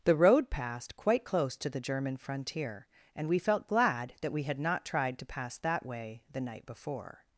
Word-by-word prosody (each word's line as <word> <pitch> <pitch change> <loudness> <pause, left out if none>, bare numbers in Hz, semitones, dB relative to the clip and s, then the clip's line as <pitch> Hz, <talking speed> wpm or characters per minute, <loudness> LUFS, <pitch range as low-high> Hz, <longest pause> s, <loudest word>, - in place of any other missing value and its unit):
The 170 - +7
road 205 - +8
passed 120 0 -5
quite 225 +4 +3
close 150 -9 0
to 150 - -3
the 135 -1 -5
German 135 +1 -2
frontier, 135 -4 -6 0.3
and 155 0 -3
we 175 +2 +4
felt 210 +3 +2
glad 210 - +3
that 155 - -2
we 150 -1 -2
had 145 -1 -3
not 165 +4 0
tried 130 -1 -1
to - - -9
pass 125 -3 -6
that 165 +1 -1
way 115 -2 -9
the 130 - -6
night 120 -4 -7
before. - - -9
135 Hz, 205 wpm, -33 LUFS, 125-170 Hz, 0.3 s, road